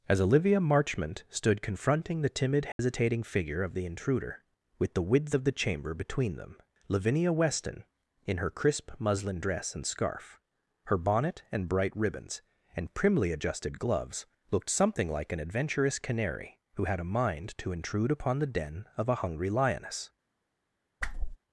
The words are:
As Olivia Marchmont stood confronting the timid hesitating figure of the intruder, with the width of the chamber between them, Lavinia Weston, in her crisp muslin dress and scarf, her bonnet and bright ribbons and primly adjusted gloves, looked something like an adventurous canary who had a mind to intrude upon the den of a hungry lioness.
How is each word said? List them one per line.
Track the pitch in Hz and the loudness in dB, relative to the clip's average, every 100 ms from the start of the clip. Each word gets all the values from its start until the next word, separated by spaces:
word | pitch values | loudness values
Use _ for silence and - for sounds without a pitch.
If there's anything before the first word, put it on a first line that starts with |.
| - | 2
As | 98 | 4
Olivia | 95 143 190 202 | 6 6 6 4
Marchmont | 160 147 147 - 78 - - | 6 4 4 -2 -4 -6 -10
stood | - 113 104 | 0 2 2
confronting | - 92 - 151 165 165 | 0 -2 2 2 0 0
the | 143 | 0
timid | - 135 143 | 2 2 2
hesitating | 143 - 123 - 117 117 | 0 -2 -2 2 2 2
figure | 110 101 78 78 | 0 -2 0 -2
of | 92 | -2
the | 92 | -2
intruder, | 90 85 - 123 62 - _ _ _ _ | -6 -4 0 0 0 -10 _ _ _ _
with | 101 | 0
the | - | 0
width | 87 135 151 | 4 4 4
of | 143 | 0
the | 135 | 0
chamber | - - 78 73 | 0 -2 -2 -4
between | 85 - - 120 65 | -6 -4 -2 -2 -4
them, | 50 - _ _ - | -12 -18 _ _ -2
Lavinia | 98 101 147 175 | 0 2 2 2
Weston, | 160 160 - - - - _ _ _ | 2 2 0 -6 -8 -16 _ _ _
in | - 87 | -4 -2
her | 87 | -2
crisp | - 143 - - - | 2 2 2 -8 -4
muslin | 104 98 98 90 | 0 0 -2 -4
dress | 95 85 - | -2 -2 -4
and | - | -6
scarf, | 71 - 101 - - - _ _ _ _ | -8 -2 -4 -4 -14 -20 _ _ _ _
her | - 98 | 0 2
bonnet | 87 107 156 - _ | 4 2 2 -4 _
and | 107 87 | -4 2
bright | 92 98 | 2 2
ribbons | - 107 67 50 - _ _ _ | 0 -2 -2 -10 -14 _ _ _
and | - 82 | -6 -6
primly | - 202 185 90 | 0 2 4 2
adjusted | 78 85 - 80 71 | 0 -4 -4 -6 -4
gloves, | 120 85 64 - - _ _ | -2 0 -2 -12 -14 _ _
looked | 98 - | -2 0
something | - 202 - 87 | 2 2 2 -2
like | 76 76 | -2 -4
an | 85 | -4
adventurous | 78 110 147 - 139 - | -4 -4 -2 0 0 0
canary | - 113 101 58 - _ _ | -4 -2 -2 -4 -10 _ _
who | - | -4
had | 90 92 | -2 -2
a | |
mind | 87 110 120 76 90 - | -2 0 0 -2 -8 -8
to | - | -6
intrude | 87 - 104 117 | -4 -2 0 0
upon | 147 127 135 | 0 0 0
the | 147 | 0
den | 110 76 82 - - | -2 -4 -8 -10 -4
of | 113 | -2
a | |
hungry | 123 90 78 95 | 0 -2 -2 0
lioness. | 113 131 - - - - _ _ _ _ _ _ _ _ _ - - - - _ | 2 2 0 -6 -12 -12 _ _ _ _ _ _ _ _ _ -6 -2 -4 -4 _